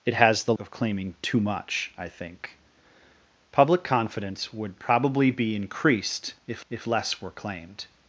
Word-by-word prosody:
It 120 - +2
has 110 -2 +6
the 115 - +3
of 105 - -12
claiming 95 -5 -4
too 120 - +1
much, 105 -1 -2
I - - -8
think. 90 0 -13 1.0
Public 175 +6 +6
confidence 110 -5 -2
would 105 -3 -8
probably 135 +3 +3
be 115 -3 -1
increased 100 -1 0
if - - -9
if - - -10
less - - -1
were - - -10
claimed. 100 0 -10
110 Hz, 150 wpm, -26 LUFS, 100-120 Hz, 1.0 s, has